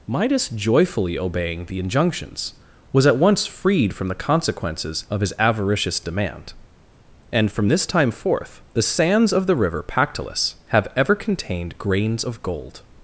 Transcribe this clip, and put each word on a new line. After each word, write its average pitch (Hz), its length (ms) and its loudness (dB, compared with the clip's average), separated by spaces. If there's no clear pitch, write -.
Midas 233 420 0
joyfully 110 680 2
obeying 85 480 -2
the 92 140 -6
injunctions, 117 760 -2
was 135 160 6
at 123 100 6
once 190 280 4
freed 160 480 0
from 95 140 -4
the 92 80 -2
consequences 85 920 -2
of 104 120 -2
his 98 180 0
avaricious 104 600 0
demand, - 540 -6
and 110 200 2
from 104 180 0
this 170 160 2
time 147 260 2
forth - 500 -4
the 120 80 2
sands 190 500 2
of 185 160 0
the 185 80 2
river 85 260 0
Pactolus - 760 -4
have 107 280 2
ever 139 200 2
contained 92 600 -6
grains 104 460 0
of 120 200 -6
gold. 73 420 -8